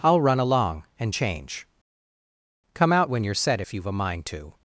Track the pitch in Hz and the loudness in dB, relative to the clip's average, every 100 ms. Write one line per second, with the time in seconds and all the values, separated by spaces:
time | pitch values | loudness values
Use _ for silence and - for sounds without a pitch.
0 | 160 175 139 127 127 127 98 78 - _ | 6 4 4 2 2 2 2 -4 -12 _
1 | 113 - 110 80 67 - - _ _ _ | -4 -2 -2 -4 -10 -14 -16 _ _ _
2 | _ _ _ _ _ _ _ - 170 180 | _ _ _ _ _ _ _ 0 2 4
3 | 156 123 104 101 - 113 95 101 92 98 | 2 0 -2 -2 -2 -2 -4 -8 -6 -4
4 | 95 85 - 80 73 _ _ | -4 -4 -8 -12 -14 _ _